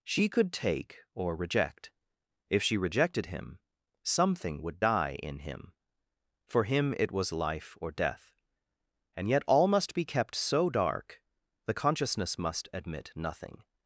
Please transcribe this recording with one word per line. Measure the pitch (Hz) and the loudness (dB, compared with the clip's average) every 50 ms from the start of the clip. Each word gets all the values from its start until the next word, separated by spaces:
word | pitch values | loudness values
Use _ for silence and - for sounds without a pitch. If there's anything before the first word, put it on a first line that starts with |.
| _ | _
She | - - - 208 208 | -2 2 2 2 4
could | - 240 214 180 | 4 2 2 2
take | - - - 101 80 65 64 - - - - _ _ | 0 0 0 0 0 0 -4 -10 -16 -20 -20 _ _
or | 110 92 87 82 | -4 -4 -2 -2
reject. | 80 87 87 - 113 85 69 - _ - - _ _ _ _ _ _ _ _ _ _ _ _ | -2 -4 0 2 2 0 0 -4 _ -20 -20 _ _ _ _ _ _ _ _ _ _ _ _
If | - 101 - | 0 2 2
she | - 113 | 2 0
rejected | 101 92 85 87 117 160 175 - 117 - | 2 0 0 2 2 2 2 0 -4 -4
him, | - - - - 60 80 - _ _ _ _ _ _ _ _ | -4 -8 -10 -10 -12 -16 -18 _ _ _ _ _ _ _ _
something | _ - - - 180 196 185 - - 87 76 71 | _ 0 4 4 4 2 2 -2 -4 -6 -6 -4
would | 78 85 80 90 | -6 -6 -2 0
die | 107 113 113 98 78 69 67 - | 2 2 4 2 0 0 -4 -8
in | - 78 69 71 | -8 -8 -10 -8
him. | 73 78 65 - - 87 _ _ _ _ _ _ _ _ _ _ _ _ _ _ _ | -8 -10 -10 -10 -12 -18 _ _ _ _ _ _ _ _ _ _ _ _ _ _ _
For | _ - 120 101 | _ 2 2 2
him | 101 135 143 143 143 131 | 4 2 2 2 2 2
it | - 107 95 | 0 0 0
was | - 98 95 - 82 | 2 -2 0 0 0
life | 80 80 78 80 78 - - - - | 0 0 -2 -2 -4 -8 -14 -12 -8
or | 85 80 | -8 -8
death. | 78 - 87 71 - - - _ _ _ _ _ _ _ _ _ _ _ _ _ _ _ _ _ _ | -2 0 0 0 0 -4 -20 _ _ _ _ _ _ _ _ _ _ _ _ _ _ _ _ _ _
And | - 92 | -6 -2
yet, | 107 127 139 - | 0 0 0 4
all | - 131 143 175 | 4 6 6 6
must | 196 202 202 - - - | 6 4 2 0 0 -2
be | 180 165 | -4 -4
kept | - - 135 110 - - | 0 0 -2 -2 0 -2
so | - - - 139 147 180 175 | -4 -2 2 2 2 2 2
dark, | 123 110 92 80 - - - - - - _ _ _ _ _ _ _ _ _ | 2 2 0 0 0 -4 -8 -12 -20 -20 _ _ _ _ _ _ _ _ _
the | - 110 | -4 -4
consciousness | - - 143 156 - 143 - - 113 92 - - | 0 2 0 2 2 -2 -2 0 -2 -2 -4 -2
must | - 87 82 82 - - - - | -2 -2 -2 -4 -4 -10 -8 -12
admit | 92 90 87 80 73 - - _ | -10 -8 -8 -8 -8 -10 -12 _
nothing. | - 82 80 76 - - - - - _ _ _ _ _ | -6 -6 -6 -6 -8 -14 -16 -16 -20 _ _ _ _ _